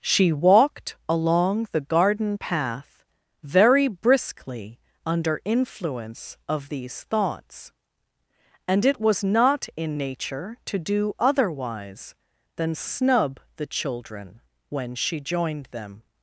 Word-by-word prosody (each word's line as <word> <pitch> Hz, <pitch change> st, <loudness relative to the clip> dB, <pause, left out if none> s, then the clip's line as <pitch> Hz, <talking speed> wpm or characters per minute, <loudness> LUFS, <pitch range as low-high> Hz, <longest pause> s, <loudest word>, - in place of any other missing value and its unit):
She 180 Hz, -4 st, +4 dB
walked 190 Hz, -, +5 dB
along 170 Hz, +7 st, +1 dB
the 155 Hz, -, 0 dB
garden 205 Hz, +8 st, +1 dB
path 140 Hz, -7 st, -5 dB, 0.4 s
very 230 Hz, -, +6 dB
briskly 150 Hz, -, -1 dB, 0.3 s
under 165 Hz, -2 st, -1 dB
influence 165 Hz, -, -4 dB
of 145 Hz, -2 st, -3 dB
these 130 Hz, -4 st, -8 dB
thoughts, 215 Hz, -2 st, -4 dB, 1.0 s
and 190 Hz, +3 st, +2 dB
it 270 Hz, +1 st, +3 dB
was 215 Hz, -3 st, +2 dB
not 235 Hz, +8 st, +3 dB
in 155 Hz, -2 st, -4 dB
nature 140 Hz, -, -6 dB
to 195 Hz, -, -2 dB
do 205 Hz, +4 st, -1 dB
otherwise 135 Hz, -, -1 dB, 0.4 s
than 160 Hz, -1 st, -2 dB
snub 240 Hz, -, 0 dB, 0.2 s
the 150 Hz, -, -5 dB
children 110 Hz, -, -7 dB, 0.3 s
when 125 Hz, -4 st, -6 dB
she 155 Hz, +5 st, -2 dB
joined 155 Hz, -2 st, -3 dB
them. 105 Hz, -2 st, -11 dB
165 Hz, 110 wpm, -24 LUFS, 135-210 Hz, 1.0 s, very